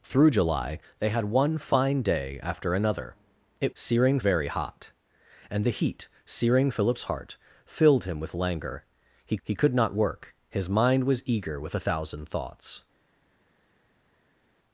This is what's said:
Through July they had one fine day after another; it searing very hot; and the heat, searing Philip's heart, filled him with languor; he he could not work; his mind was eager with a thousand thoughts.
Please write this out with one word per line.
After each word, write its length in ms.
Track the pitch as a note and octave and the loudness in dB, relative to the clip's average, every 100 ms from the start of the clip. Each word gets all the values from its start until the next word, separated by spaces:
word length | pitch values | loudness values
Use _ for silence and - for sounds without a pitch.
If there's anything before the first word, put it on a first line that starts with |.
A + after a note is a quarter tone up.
Through 280 | - C3 D#3 | 0 4 6
July 480 | A2+ E2 D2 B1+ D#2 - _ | 6 2 0 -2 -8 -12 _
they 100 | G#2+ | -2
had 160 | A#2 | 0
one 320 | G#2 A#2+ D3 D#3+ | 0 2 2 -2
fine 440 | - C3 C3+ C#3 | 0 2 2 0
day 380 | G#2 D#2+ C2+ C#2 | 0 0 -2 -6
after 320 | - D#2+ F2+ | -6 -4 -2
another; 420 | F#2 G2 D2+ A#1 - _ _ _ _ | 0 0 -2 -8 -16 _ _ _ _
it 140 | C#3 | -4
searing 440 | - - A#2 B2+ C#3 | 0 2 4 4 4
very 300 | G2 F2 C#2+ | 2 2 0
hot; 440 | E2 C2+ _ - _ _ _ _ - - | -4 -6 _ -20 _ _ _ _ -20 -6
and 140 | G#2 | -2
the 60 | A2 | -2
heat, 400 | - D3+ - - _ - | 0 -2 -4 -14 _ -4
searing 440 | - A#2 B2+ C#3 | 0 4 4 2
Philip's 360 | - G#2+ B2 | 0 0 0
heart, 320 | - D2 - - _ _ | -4 -6 -8 -20 _ _
filled 380 | _ - D#3 C3+ | _ 4 4 4
him 160 | F2+ D#2 | 0 -6
with 160 | D#2 | -6
languor; 500 | F2 F2+ E2 D2+ B1+ _ _ _ _ | -2 -2 -2 -6 -12 _ _ _ _
he 120 | _ G#2 | _ -6
he 120 | - | -4
could 180 | G#2 D3 | 0 2
not 240 | B2 A2 G2+ | 2 0 0
work; 400 | G2 - - _ _ | -2 -4 -18 _ _
his 180 | G#2 F2+ | -6 -2
mind 360 | G2+ B2 C3 | 2 2 2
was 220 | C3 B2+ - | 0 -2 -2
eager 360 | A2+ F2 D2 | -4 -4 -8
with 120 | D2+ | -6
a 60 | G2 | -4
thousand 480 | - D#2+ D#2+ D#2 D#2 | -2 -4 -4 -8 -6
thoughts. 540 | E2+ B1+ - - - _ _ _ _ _ _ _ _ _ _ _ _ _ _ _ _ _ _ _ | -6 -8 -10 -12 -12 _ _ _ _ _ _ _ _ _ _ _ _ _ _ _ _ _ _ _